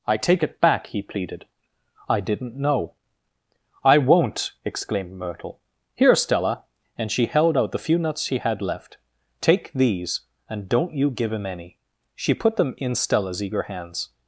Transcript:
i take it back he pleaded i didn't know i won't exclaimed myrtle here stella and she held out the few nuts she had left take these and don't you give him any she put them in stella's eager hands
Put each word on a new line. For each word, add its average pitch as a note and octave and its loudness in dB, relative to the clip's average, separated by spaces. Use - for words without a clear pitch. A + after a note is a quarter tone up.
i A2 0
take F3+ 2
it - -4
back D3 4
he G2+ -4
pleaded F#2 -6
i G#2+ 2
didn't A2+ -4
know C#3 -2
i C#3 8
won't C#3 2
exclaimed G2 -4
myrtle F2+ -8
here B3+ 6
stella G2 -2
and A2+ -4
she A#2+ 2
held D3+ 2
out A2 0
the - -4
few E3 0
nuts D#3+ -4
she - -2
had A2 -2
left F#2 -6
take - 2
these G#2+ 0
and G#2 -8
don't D3 0
you C#3+ 0
give A2+ -4
him G#2 -4
any F2 -10
she - 0
put G#3+ 0
them D3 0
in B2+ -2
stella's F#2+ -2
eager G2+ -2
hands F2 -10